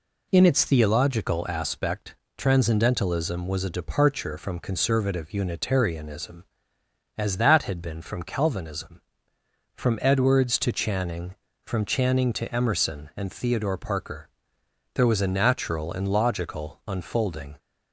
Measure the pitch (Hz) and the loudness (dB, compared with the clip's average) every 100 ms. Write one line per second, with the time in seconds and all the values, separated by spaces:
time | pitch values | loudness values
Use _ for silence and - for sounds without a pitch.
0 | _ _ _ 185 185 - - 127 104 110 | _ _ _ 6 8 6 2 4 4 4
1 | 139 117 - 85 - 82 82 - 85 90 | 2 0 0 -2 -2 -4 -4 -4 -4 -4
2 | - - _ - 135 131 113 107 117 127 | -10 -20 _ -4 2 4 4 4 2 2
3 | 92 85 85 87 90 95 92 87 - - | 0 0 -2 -4 -2 -2 -2 -4 -4 2
4 | 147 - 82 76 - 87 - 92 - 113 | 2 2 -8 -6 -6 -6 -4 -2 0 0
5 | 98 87 80 101 92 85 - 135 104 80 | 0 -4 -4 -2 -2 -4 0 0 0 -2
6 | 76 73 - 85 - _ _ _ _ _ | -8 -10 -10 -14 -20 _ _ _ _ _
7 | _ - 107 95 120 156 - 87 85 82 | _ -4 -2 2 4 4 2 -6 -6 -8
8 | - 92 - - 156 107 80 73 - 80 | -6 -8 -6 0 0 0 -6 -10 -12 -20
9 | _ _ _ _ _ _ _ - 127 113 | _ _ _ _ _ _ _ -2 0 2
10 | 135 139 131 135 127 - - - - 98 | 2 4 4 4 2 0 -2 -2 -2 -2
11 | 90 85 87 - _ _ - 113 104 - | -2 -4 -6 -10 _ _ -4 -2 0 0
12 | 127 127 127 - 117 120 120 98 - 73 | 2 2 2 -2 -4 0 0 0 -2 -6
13 | 76 - 98 - 123 117 101 95 - 98 | -12 -6 -6 -2 -2 0 0 -4 -2 -4
14 | - 73 - _ _ _ _ _ _ - | -4 -12 -12 _ _ _ _ _ _ 2
15 | 123 107 95 95 110 127 - 80 80 92 | 2 4 0 2 2 0 -4 -4 -4 -4
16 | 98 101 120 110 82 73 69 - - 95 | 0 2 0 -2 -6 -6 -10 -10 -6 -6
17 | - 120 107 78 73 71 _ _ _ | -2 -2 -2 -4 -10 -14 _ _ _